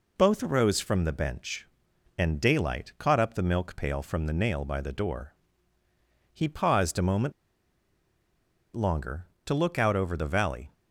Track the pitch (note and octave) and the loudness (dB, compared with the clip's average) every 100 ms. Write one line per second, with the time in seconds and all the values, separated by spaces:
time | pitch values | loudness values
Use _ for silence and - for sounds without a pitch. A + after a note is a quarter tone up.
0 | _ - F#3+ G#3+ B3 C3+ A2 F#2 - G2 | _ 4 4 4 0 4 4 2 0 0
1 | D#2+ D2 C#2+ A#1+ - - - _ _ _ | 0 -2 -4 -4 -10 -12 -14 _ _ _
2 | _ - E2+ D2+ A#2 D#3 D#2 B1+ - _ | _ -2 0 2 2 2 0 -4 -10 _
3 | D3 C#3 A2+ - F2+ F2 F2 - C#2+ C#2+ | 0 2 2 0 0 0 -2 -6 -4 -4
4 | C#2 E2+ D#2 D#2+ A2+ D2+ C#2+ C#2+ C#2 C2+ | -4 -4 -2 0 0 -2 -4 -6 -6 -6
5 | G2+ B1 - _ _ _ _ _ _ _ | -6 -6 -12 _ _ _ _ _ _ _
6 | _ _ _ - D#3+ - F3+ A#2 F#2 - | _ _ _ -4 -4 0 2 4 2 2
7 | F2+ G2 B2+ - _ _ _ _ _ _ | 2 2 -2 -6 _ _ _ _ _ _
8 | _ _ _ _ _ _ _ - G2+ D#2+ | _ _ _ _ _ _ _ -2 0 0
9 | B1 D2 - _ - C#3+ E3+ D3+ A2 G2 | -2 -8 -10 _ -4 0 0 2 2 2
10 | F2+ E2+ D2+ F#2 G2 B1 D2 _ _ | 0 -2 -2 0 0 -4 -12 _ _